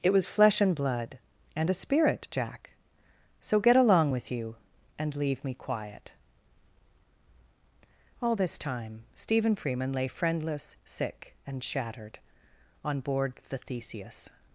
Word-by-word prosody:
It 185 - +5
was 195 -2 +5
flesh 210 0 +6
and 190 -3 +4
blood, 130 -3 -3 0.4
and 160 +2 0
a - - +4
spirit, 285 - +3
Jack. - - -5 0.7
So 210 - +3
get 240 +4 +6
along 185 - +6
with 125 -1 -4
you, 115 -2 -5 0.4
and 150 -1 -3
leave 140 -2 -2
me 135 -2 -4
quiet.' 105 -4 -8 2.1
All 235 -1 +2
this 190 -5 +4
time 115 -5 -6
Stephen 225 -1 +2
Freeman 130 -5 -3
lay 130 0 -1
friendless, 160 0 -3
sick, - - -5
and 135 -2 -7
shattered, 115 -4 -4 0.7
on 145 -2 -2
board 135 -1 -2
the 135 - -4
Theseus. 120 -2 -3
140 Hz, 130 wpm, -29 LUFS, 125-190 Hz, 2.1 s, flesh